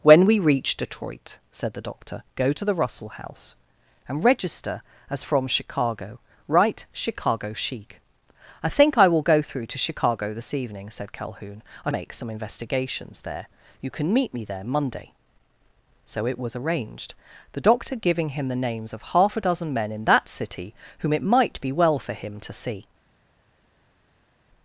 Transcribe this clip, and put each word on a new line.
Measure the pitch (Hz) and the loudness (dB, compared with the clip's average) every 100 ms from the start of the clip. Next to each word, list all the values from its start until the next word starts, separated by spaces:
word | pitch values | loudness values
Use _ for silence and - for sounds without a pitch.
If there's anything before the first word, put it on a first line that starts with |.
"When | 151 156 | 12 10
we | 190 220 | 10 6
reach | 160 139 - - | 4 2 0 -4
Detroit," | 127 - 113 120 - - _ | -6 -6 -10 -10 -14 -16 _
said | - 113 | -6 -6
the | 113 107 | -6 -10
Doctor, | - - 101 - | -10 -12 -12 -12
"go | - 131 | -2 0
to | 147 | 0
the | 202 | -2
Russell | 180 127 - 107 | 0 -2 -2 -8
House, | - - - - - _ _ _ _ - | -12 -12 -8 -8 -8 _ _ _ _ -6
and | 143 | 0
register | 214 262 175 - - 95 _ - - | 2 2 0 -2 -2 -8 _ -20 -8
as | 139 | -6
from | - 143 | 0 0
Chicago. | 131 - - - 120 113 98 113 _ _ - | 2 -4 -4 -2 -2 -2 -10 -14 _ _ 2
Write | 160 220 - - | 4 4 0 -8
Chicago | - - - 135 113 107 | -4 -4 -2 -2 0 -4
'Chic.'" | 110 - 120 104 - _ _ _ _ - - | -4 -4 -4 -14 -20 _ _ _ _ -20 -6
"I | 156 | -2
think | - 294 247 | 4 4 8
I | 185 | 6
will | 165 | 6
go | 147 156 | 4 2
through | 147 135 117 | 2 -8 -6
to | - | -2
Chicago | - - 127 113 107 | -2 0 0 0 -4
this | 110 - | -2 -2
evening," | 143 120 101 101 | -2 -4 -10 -6
said | - 101 | -6 -6
Calhoun; | - 104 101 101 101 - - | -8 -10 -10 -14 -14 -18 -8
"I | 147 | -4
make | 120 - | -4 -4
some | - 117 | -4 -4
investigations | 110 110 - 117 131 131 - - - | -6 -6 -6 -2 -2 -2 -6 -6 -8
there; | 90 78 - _ - _ | -6 -8 -10 _ -20 _
you | 131 | -10
can | - 151 | -4 2
meet | 233 269 | 2 0
me | 120 | -6
there | 104 95 | -8 -8
Monday." | 104 143 139 95 92 _ _ _ _ _ _ _ _ _ | -4 -2 -2 -6 -14 _ _ _ _ _ _ _ _ _
So | - 113 113 | -8 -4 -2
it | 131 | -2
was | 120 120 | -4 -4
arranged, | 143 165 110 117 - - - - - | -2 -2 -4 -10 -12 -12 -20 -20 -10
the | 139 | 2
Doctor | 196 247 - | 4 4 0
giving | 240 175 170 156 | -2 0 0 -2
him | 139 131 | -4 -4
the | 127 | -2
names | 127 113 110 | -2 -2 -6
of | 110 | -6
half | - 175 202 226 | 0 4 4 2
a | |
dozen | 185 175 160 | -2 -2 -2
men | 123 107 | -2 -2
in | 107 110 | -2 2
that | 233 - | 2 2
city | - 110 - 90 - - - | -4 -4 -8 -10 -14 -20 -6
whom | 151 | -2
it | 151 | 0
might | 131 240 - - | 4 4 2 -2
be | 131 | -4
well | 143 165 143 | 2 2 2
for | - | -4
him | 107 107 107 | -8 -10 -8
to | - | -6
see. | 110 - 101 - _ _ _ _ _ _ _ _ _ _ _ _ _ _ _ _ _ | -4 -4 -6 -12 _ _ _ _ _ _ _ _ _ _ _ _ _ _ _ _ _